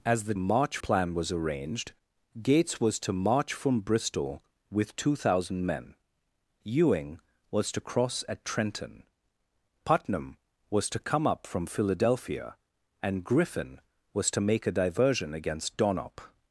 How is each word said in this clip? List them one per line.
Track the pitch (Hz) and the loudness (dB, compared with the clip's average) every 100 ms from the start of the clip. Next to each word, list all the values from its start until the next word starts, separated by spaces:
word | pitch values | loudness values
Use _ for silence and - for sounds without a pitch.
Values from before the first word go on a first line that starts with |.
As | 120 117 | 0 0
the | 107 104 | 0 -2
march | 95 113 143 - | 2 2 2 -4
plan | - 104 87 | 0 2 2
was | 85 85 | -2 -2
arranged, | 87 78 69 73 117 - _ _ _ _ 117 | -2 -2 -4 -6 -6 -8 _ _ _ _ -6
Gates | 107 147 170 - | 4 4 4 0
was | 113 - | 0 0
to | - | -2
march | 92 98 131 147 | 0 2 2 0
from | - 139 120 | -2 0 0
Bristol | 101 110 - 90 69 69 _ _ _ | 2 0 0 -2 -4 -6 _ _ _
with | 101 104 - | 0 0 0
two | 147 147 | -2 2
thousand | 113 92 90 92 | 2 2 0 -2
men; | 90 71 60 - _ _ _ _ _ _ | -2 -2 -8 -20 _ _ _ _ _ _
Ewing | 104 131 165 87 73 82 _ _ _ | -4 2 4 4 0 -12 _ _ _
was | 104 101 | -2 0
to | - | -4
cross | - 123 127 - - | -2 0 0 -2 -6
at | 110 | -8
Trenton; | - - 107 - 57 53 - _ _ _ _ _ _ _ | -4 -2 -2 -4 -12 -14 -20 _ _ _ _ _ _ _
Putnam | - 165 - 90 67 - _ _ _ | 0 0 2 -4 -4 -14 _ _ _
was | 104 - | -2 0
to | - | -6
come | - 151 143 | -2 2 2
up | 90 - | 0 -4
from | 95 85 | -4 -4
Philadelphia; | - 101 90 110 127 - 67 60 - _ _ _ _ | 0 0 2 2 2 -2 -8 -8 -16 _ _ _ _
and | 98 95 | -4 -4
Griffin | 87 131 170 - 65 69 _ _ _ | 2 2 2 -2 -8 -12 _ _ _
was | 101 - | -2 -2
to | - | 0
make | 101 113 - | 2 2 2
a | |
diversion | 95 92 87 131 127 78 78 | 0 0 2 2 2 -4 -4
against | 80 78 - - | -4 -4 -6 0
Donop. | 104 92 - - - _ _ | 2 2 -6 -14 -20 _ _